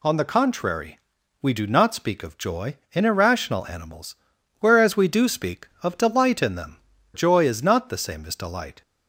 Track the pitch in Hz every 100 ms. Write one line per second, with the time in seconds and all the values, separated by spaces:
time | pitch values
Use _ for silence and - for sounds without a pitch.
0 | 156 156 147 233 269 - 98 80 76 -
1 | _ _ _ _ 135 110 104 135 226 -
2 | - 95 80 - 98 85 113 147 _ 170
3 | 220 202 214 247 - 98 82 85 80 80
4 | - - _ _ _ _ 214 233 220 -
5 | 190 214 247 - 90 87 - _ 175 175
6 | 233 240 254 240 117 87 - - _ _
7 | _ - 170 180 147 110 165 240 - 92
8 | - 78 80 - 87 90 76 - _ _